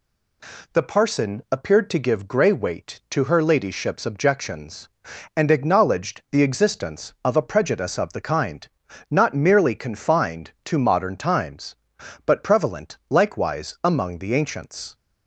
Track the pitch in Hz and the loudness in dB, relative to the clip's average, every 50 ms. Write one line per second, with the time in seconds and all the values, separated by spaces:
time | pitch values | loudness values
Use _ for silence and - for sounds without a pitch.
0 | _ _ _ _ _ _ _ _ - - - - - _ _ 170 - - - 202 | _ _ _ _ _ _ _ _ -20 -20 -20 -20 -20 _ _ -2 -2 2 0 2
1 | 220 214 - - 117 101 101 107 - _ - - - - 196 220 214 - - 156 | 2 2 0 -4 -4 -4 -4 -8 -4 _ -4 -4 2 4 4 4 4 2 -4 -2
2 | 127 123 117 98 101 95 - 123 156 202 202 123 98 90 85 85 _ - - - | 0 0 0 -2 -2 -4 2 4 4 4 4 2 -2 -4 -4 -6 _ -20 -20 -20
3 | _ _ - 143 131 131 170 165 156 160 160 135 98 95 92 - - 110 - - | _ _ -2 -2 2 2 2 2 4 4 2 2 2 -4 -8 -4 -4 -6 -6 -4
4 | - 117 107 - - 139 135 131 - - 90 78 76 78 - - - _ _ _ | -8 -8 -6 0 0 0 0 0 -6 -10 -10 -10 -12 -16 -18 -20 -20 _ _ _
5 | _ - - - - - _ 160 151 143 156 139 135 156 180 214 214 139 101 90 | _ -20 -20 -18 -20 -6 _ 0 4 4 2 2 2 2 4 4 4 4 2 -2
6 | 90 - - - _ _ - 143 143 139 127 - 202 208 - _ - 82 78 - | -2 -10 -14 -16 _ _ 2 2 2 2 2 0 0 0 0 _ -8 -10 -10 -12
7 | - - _ _ - 127 113 151 - - - 214 202 - 117 85 92 90 - - | -16 -20 _ _ -4 0 0 0 -2 2 0 0 0 0 -2 -4 -4 -6 -4 -4
8 | 92 85 - 101 - - 151 160 135 90 73 73 - _ _ _ _ _ - - | -6 -6 -6 -10 -4 -2 -2 -2 -2 -4 -8 -12 -18 _ _ _ _ _ -20 -20
9 | - _ 147 180 226 - - 139 143 175 202 208 175 131 113 113 - 127 107 - | -8 _ 2 2 2 2 2 2 4 4 6 6 4 2 0 -2 -6 -8 -8 -4
10 | - - 156 170 127 87 82 82 82 - _ _ _ - 175 147 123 113 92 87 | 0 0 2 2 2 -2 -4 -10 -14 -18 _ _ _ -4 -2 0 2 2 2 2
11 | 87 92 95 95 - 165 180 139 87 71 71 - - - - _ _ _ _ _ | 0 -4 -8 -4 -2 0 0 0 -2 -4 -10 -16 -18 -18 -18 _ _ _ _ _
12 | - - - - _ - 147 - - - 202 220 170 117 90 73 80 _ - _ | -20 -20 -20 -8 _ 0 0 0 4 2 2 2 2 -2 -6 -8 -12 _ -20 _
13 | _ _ 127 165 208 208 - 107 90 80 73 76 - - - _ - 180 175 135 | _ _ 2 2 2 2 0 -2 -2 -2 -2 -6 -10 -12 -10 _ -2 0 0 0
14 | 95 90 87 80 90 98 120 143 156 - - - 69 - - - - - - _ | -2 -4 -6 -8 -4 -2 -2 -2 -2 -4 -6 -12 -12 -14 -16 -16 -16 -16 -18 _
15 | _ _ _ _ _ | _ _ _ _ _